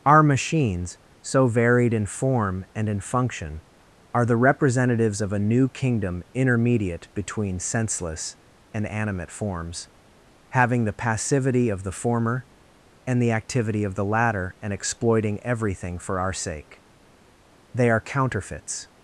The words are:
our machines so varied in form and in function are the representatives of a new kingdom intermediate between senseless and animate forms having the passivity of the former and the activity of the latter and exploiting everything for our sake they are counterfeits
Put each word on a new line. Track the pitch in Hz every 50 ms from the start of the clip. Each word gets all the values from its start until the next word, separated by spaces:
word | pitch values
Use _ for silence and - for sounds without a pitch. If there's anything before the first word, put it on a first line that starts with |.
| _
our | 135 147 156 156
machines | 147 139 123 - - - 160 139 110 90 87 90 87 - _ _ _ _ _
so | - - - 135 131
varied | 123 107 123 117 120 123 123 123 120
in | 117 110 104
form | 95 - - 135 135 131 120 104 95 92 95 92 - _
and | 110 107
in | 104 104 101
function | - - - 123 127 120 - - 87 76 76 78 - - _ _ _ - _ _ - _ -
are | 120 120
the | 113 120
representatives | 113 123 127 151 - 156 135 117 131 123 123 120 110 113 110 101 101
of | 110 92 104
a | 101
new | 101 104 117 127 135
kingdom | 131 - - - 127 120 110 98 90 87 87 - - -
intermediate | 123 131 131 123 117 117 120 120 113 104 90 85 80 - - -
between | 104 101 - - 113 104 98 90 90
senseless | - - - 117 110 107 - - 92 82 80 - - - - - - - _ _ _ _ -
and | 110 107
animate | - 101 107 107 104 101 90 82 -
forms | - - 110 104 92 85 82 85 85 - - - _ - _ - _ - _ - - _ _ _
having | - 131 123 113 123 120 113
the | 104 98
passivity | - - 120 110 107 - - 147 139 127 135 123 127 123
of | 113 98 92 98
the | 98
former | 90 - - 120 117 117 117 113 120 127 - _ - _ _ _ _ _ _ _ _ - _
and | 131 127 123
the | 120 117 113
activity | 110 - - - 131 110 110 107 104 104
of | 98 95
the | 101 101
latter | 101 107 113 120 117 107 98 92 90 - -
and | - 104
exploiting | 101 95 - - - - 117 117 113 110 107 107 104 98
everything | - 120 123 110 113 104 92 - - 90 87
for | 87 - - 98
our | 92 92 95 92
sake | - - 98 80 76 - _ - - _ _ _ _ _ _ - _ _ _ _ _ _ _ _ _ _ _ -
they | 120 123 120
are | 113 110
counterfeits | - - - 139 131 123 - 104 - - 76 73 - - - - - - _ _